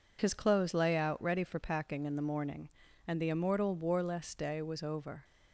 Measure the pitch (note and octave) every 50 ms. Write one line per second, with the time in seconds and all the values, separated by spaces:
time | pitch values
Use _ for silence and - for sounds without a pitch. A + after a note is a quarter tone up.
0 | _ _ _ - - G3 - - - G#3+ G#3 G3 F#3 E3 - E3 E3 E3 E3 D#3+
1 | D#3 D#3 D#3 - - E3+ F3+ F#3 F3+ - - D#3+ - - E3 D#3 D3+ - D3+ C#3+
2 | D3 D3 C#3+ D3 D3 D3 D3 D3 D3 C#3+ - D3+ D#3 D3+ - - - - - -
3 | - - E3+ D#3+ E3 D#3+ D#3+ E3 F3 F#3 G3 G3+ G#3 G3+ F#3+ E3 D#3+ E3 F3 F3+
4 | F3+ F3 F3 E3+ D#3+ - - - D#3 D3 D3+ D#3 D#3 D#3+ D#3+ C#3+ C#3+ D3+ D#3 D#3
5 | D3 D3 - D3 - - _ _ - _